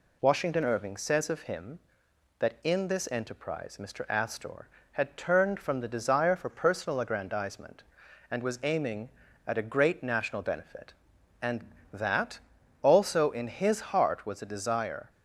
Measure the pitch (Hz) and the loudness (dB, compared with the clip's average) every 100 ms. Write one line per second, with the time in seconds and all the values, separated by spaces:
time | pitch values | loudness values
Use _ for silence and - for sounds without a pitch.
0 | _ _ 131 147 175 160 127 107 101 101 | _ _ 4 4 0 0 2 0 -2 -8
1 | - 151 151 160 - 85 95 165 _ _ | 0 0 0 -6 -6 -8 -8 -16 _ _
2 | _ _ _ _ 113 - 156 185 190 185 | _ _ _ _ 0 0 0 0 0 -2
3 | - 120 110 - - 82 85 - 101 - | -2 -4 -4 -10 -8 -8 -8 -12 -12 -10
4 | - 107 113 - - - - - _ - | -2 0 0 -6 -12 -14 -18 -20 _ -4
5 | 139 - - 185 190 196 - 135 120 117 | -4 -4 2 4 4 0 -2 -2 -2 -2
6 | 113 135 165 180 123 - 165 180 - 135 | 2 4 4 2 -4 0 2 2 -2 -2
7 | 117 107 95 104 98 - 80 - - - | 0 -2 -2 -4 -4 -8 -18 -20 -20 -20
8 | - - - 120 123 123 139 160 135 104 | -20 -20 -6 -4 -2 -2 -2 0 -2 -4
9 | 113 - - - - 110 107 135 147 175 | -10 -16 -20 -12 -4 -4 0 4 4 4
10 | 127 117 107 107 95 80 - - - - | 0 0 0 -4 -2 -4 -6 -18 -18 -20
11 | _ _ _ _ 120 117 - - - 98 | _ _ _ _ -4 -4 -8 -20 -18 -4
12 | 104 110 233 - - _ _ _ 135 180 | 2 2 0 -8 -20 _ _ _ 6 6
13 | 196 170 151 120 120 - 196 220 - 190 | 6 2 2 0 -8 0 0 0 0 2
14 | 92 87 - 101 101 104 107 113 107 71 | 2 0 -6 -8 -8 -6 -2 0 -2 -6
15 | - _ | -12 _